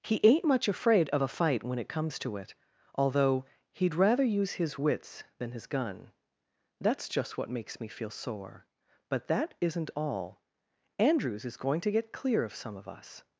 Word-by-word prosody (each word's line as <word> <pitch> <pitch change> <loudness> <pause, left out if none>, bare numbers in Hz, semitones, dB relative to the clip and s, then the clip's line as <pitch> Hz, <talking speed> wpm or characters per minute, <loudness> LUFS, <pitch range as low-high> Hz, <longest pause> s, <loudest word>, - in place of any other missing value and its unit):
He 220 -2 +1
ain't 270 - +8
much 265 -7 +4
afraid 200 - +4
of 145 -1 +2
a 135 - +3
fight 135 -3 +1
when 125 +1 -3
it 120 - -6
comes 155 -2 -3
to 105 - -4
it, 95 - -11 0.4
although 135 -1 +3 0.3
he'd 180 -3 0
rather 220 +10 +5
use 200 -5 +1
his 160 -5 -2
wits 150 +2 -1 0.2
than 120 -1 -5
his 120 -2 -10
gun. 125 -10 -4 0.7
That's - - 0
just - - -2
what - - -3
makes 120 -1 -7
me 115 - -5
feel 110 0 -8
sore. 105 -4 -8 0.4
But - - -2
that - - 0
isn't 165 -2 -1
all. 130 - -4 0.6
Andrews 215 - +3
is 120 - -7
going 140 +5 0
to 210 - +1
get 225 +1 0
clear 255 -5 +1
of 110 - -7
some 105 -3 -8
of 95 0 -14
us." - - -14
145 Hz, 190 wpm, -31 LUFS, -, 0.7 s, ain't